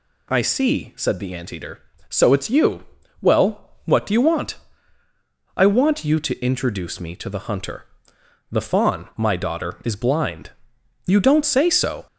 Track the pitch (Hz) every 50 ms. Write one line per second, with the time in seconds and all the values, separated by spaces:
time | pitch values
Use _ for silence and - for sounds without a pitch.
0 | _ _ _ _ _ _ 135 127 113 - - - 269 247 143 87 - - _ -
1 | - - 104 87 101 90 90 85 87 - 92 80 85 80 82 - _ _ _ _
2 | - _ - - 170 123 139 139 - - 226 302 302 113 95 87 - - - _
3 | _ _ _ - - 190 120 113 151 220 214 - - _ - - _ - 147 117
4 | - - 202 226 254 311 339 240 127 - - - _ _ _ _ _ _ _ _
5 | _ _ _ _ _ _ _ _ _ _ _ - 190 202 196 233 277 311 294 -
6 | - 147 151 160 - - - - 123 123 131 - - 127 104 98 90 82 - -
7 | 87 82 87 - - 101 98 98 - - 107 95 - - 53 - - _ - _
8 | _ _ _ _ _ _ _ _ _ _ 113 113 - - - 196 233 202 98 82
9 | 87 - _ - 110 110 95 87 95 85 82 85 90 85 85 - - 120 104 -
10 | - 120 143 160 151 87 85 80 - - - _ - _ _ _ _ _ _ _
11 | _ - 190 208 185 262 294 311 294 - - - 320 349 - - - 80 78 78
12 | - _ _